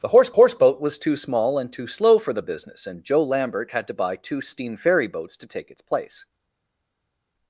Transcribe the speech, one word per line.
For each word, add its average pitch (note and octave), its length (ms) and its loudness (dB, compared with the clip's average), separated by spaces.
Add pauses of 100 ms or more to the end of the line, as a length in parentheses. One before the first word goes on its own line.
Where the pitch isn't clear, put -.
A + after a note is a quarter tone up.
The G#2 80 -6
horse A#3+ 240 6
horse A#3 220 6
boat C3+ 260 4
was D3 160 -4
too D3 180 -2
small C3 440 -2
and B2 120 -8
too B2+ 140 -10
slow A3 320 4
for D3 160 -4
the G#2 80 -4
business, D#2+ 460 -10
and F2 160 -14
Joe D3 180 2
Lambert C3 500 -4
had A#2 180 -6
to A#2+ 60 -10
buy F#2 220 -2
two - 240 -8
steam A#2+ 340 -10
ferry E3 320 2
boats E2 300 -10
to A#2+ 100 -18
take - 240 -12
its - 120 -20
place. - 420 -6 (1300)